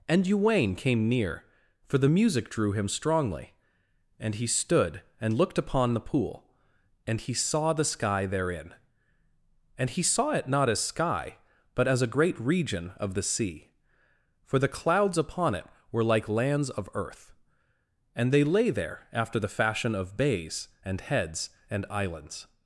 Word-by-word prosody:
And 180 +4 +4
Ywain 205 - +3
came 115 +1 +1
near, 115 -7 -1 0.4
for 140 - +1
the 135 0 +5
music 200 +9 +3
drew 105 -2 -1
him 105 0 -1
strongly: 155 - -1 0.6
and 110 -1 -4
he 120 +2 -4
stood 115 - +2 0.2
and 110 0 -1
looked 180 - +2
upon 130 -7 +1
the 110 - -3
pool, - - -3 0.5
and 110 0 -2
he 115 +4 -6
saw 155 +6 +2
the 155 -1 0
sky 100 -9 0
therein. 90 -4 -4 1.0
And 130 0 -1
he 175 +9 -3
saw 230 - +4
it 290 - -1
not 140 +1 +3
as - - +2
sky - - -2 0.4
but 125 +1 +3
as 130 -1 +3
a 130 0 -1
great 160 0 +3
region 120 - -1
of 100 -2 -5
the 100 - -2
sea: 95 -10 -2 0.7
for 135 - +1
the 140 0 0
clouds 195 +2 +3
upon 160 +2 0
it - - -7 0.3
were 115 0 +1
like 110 -1 +2
lands 135 +6 +1
of 105 -6 -8
earth, - - -8 0.8
and 120 +2 +1
they 145 +1 +6
lay 205 +9 +4
there - - -4
after 115 0 -1
the 105 -1 -5
fashion 110 +1 +1
of 95 +1 -6
bays 115 - -1 0.2
and 95 -2 -5
heads 80 -1 -3
and 100 -1 -4
islands. 85 -6 -6
120 Hz, 165 wpm, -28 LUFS, 105-155 Hz, 1.0 s, they